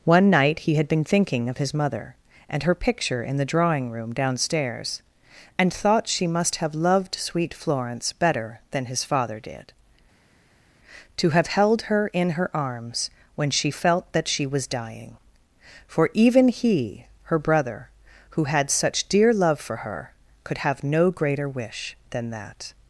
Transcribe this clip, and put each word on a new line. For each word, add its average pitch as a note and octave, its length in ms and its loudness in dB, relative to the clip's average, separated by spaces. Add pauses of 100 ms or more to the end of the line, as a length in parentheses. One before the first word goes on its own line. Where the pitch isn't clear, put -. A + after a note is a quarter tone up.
One F#3 280 6
night D3 280 4
he D#3+ 160 0
had D3+ 120 2
been D#3 160 2
thinking D3 440 2
of B2+ 100 -6
his C#3 180 -4
mother, C3+ 400 -4 (340)
and C#3+ 140 -4
her F3 100 2
picture D#3 480 -2
in C3+ 160 -4
the C#3 80 0
drawing D3+ 460 0
room A2+ 220 -8
downstairs, C3 880 -4 (600)
and F#3 120 2
thought - 360 0
she - 180 -2
must E3+ 300 -2
have D#3 180 -4
loved F3+ 420 0
sweet - 380 -6
Florence B2 600 -6
better A#2 480 -2 (100)
than C3 140 -4
his B2 180 -6
father A#2 360 -2
did, - 340 -16 (1400)
to F3+ 120 2
have D#3+ 180 4
held G#3+ 360 2
her G#3 240 0
in F3 240 0
her E3+ 240 -2
arms A#2+ 560 -6 (240)
when C#3+ 160 0
she - 180 0
felt F3 440 0
that D#3+ 140 0
she C#3+ 200 -2
was C3+ 180 -2
dying, A2+ 520 -10 (680)
for D#3+ 280 2
even B3 340 8
he, F3 560 0 (200)
her E3 120 0
brother, D3 540 0 (380)
who D#3+ 160 -2
had C#3+ 260 0
such - 380 -2
dear G#3+ 240 6
love F3 260 2
for - 180 -10
her, F#2+ 360 -10 (320)
could - 140 -6
have C#3+ 260 0
no D#3+ 260 4
greater C#3+ 380 -2
wish B2 480 -10 (140)
than A#2 180 -4
that. G#2+ 440 -12 (180)